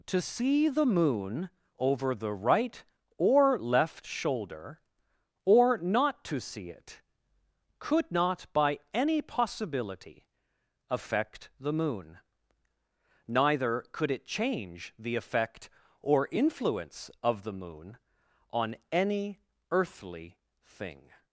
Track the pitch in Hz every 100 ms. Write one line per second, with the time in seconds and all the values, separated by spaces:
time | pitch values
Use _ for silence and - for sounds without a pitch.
0 | - 185 - - 254 285 302 269 285 180
1 | 160 113 95 120 185 _ _ - 131 135
2 | 131 117 107 101 107 175 247 - - _
3 | _ - 180 277 277 247 117 123 160 -
4 | - - 156 127 95 78 87 156 _ _
5 | _ _ _ _ 185 233 247 226 175 220
6 | 285 - - 143 - 110 87 - - -
7 | _ _ _ _ _ _ _ _ - 320
8 | 320 170 180 180 - 151 147 143 _ 214
9 | 294 311 - - 233 - 196 135 104 95
10 | - - _ _ _ _ _ _ _ 123
11 | - 107 110 - - _ 135 156 160 107
12 | 78 82 _ _ _ _ _ _ _ _
13 | _ _ - 123 143 147 127 117 - -
14 | 151 131 - - 247 196 92 87 - -
15 | 113 117 - 120 113 - - _ _ _
16 | - 143 139 175 302 - 220 104 78 -
17 | - - 117 110 107 95 87 78 87 117
18 | _ _ _ _ _ 117 110 113 _ 170
19 | 202 208 202 196 _ _ _ 185 175 -
20 | 95 85 85 _ _ _ _ - 95 71
21 | 67 - _